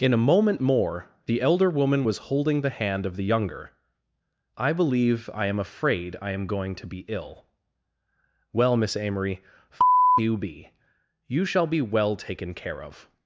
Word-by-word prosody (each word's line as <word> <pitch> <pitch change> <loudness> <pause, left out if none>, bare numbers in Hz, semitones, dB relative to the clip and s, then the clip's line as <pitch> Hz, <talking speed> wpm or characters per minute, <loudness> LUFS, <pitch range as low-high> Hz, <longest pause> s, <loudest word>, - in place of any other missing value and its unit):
In 130 -1 +4
a - - +4
moment 185 - +4
more 130 -9 0 0.2
the 115 +1 0
elder 185 +3 +4
woman 140 -4 +1
was 110 -4 -3
holding 145 +1 +1
the 140 - 0
hand 100 -6 -3
of 95 -1 -6
the 100 - -4
younger. 110 -2 -2 0.8
"I 135 +6 0
believe 125 -9 +1
I 105 -1 -2
am 100 +1 -2
afraid 90 -2 -2
I 100 0 -5
am 95 0 -5
going 95 -1 -4
to 95 - -14
be 95 - -11
ill." - - -9 1.1
"Well, 120 +2 +3
Miss 110 -3 0
Amory, 100 -2 -4 0.3
'f - - -25 0.4
you - - 0
be, - - -10 0.6
you - - -1
shall 185 -3 +1
be 160 -1 0
well 105 -3 +1
taken 90 -2 -9
care - - -9
of. - - -18
115 Hz, 170 wpm, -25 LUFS, 100-140 Hz, 1.1 s, In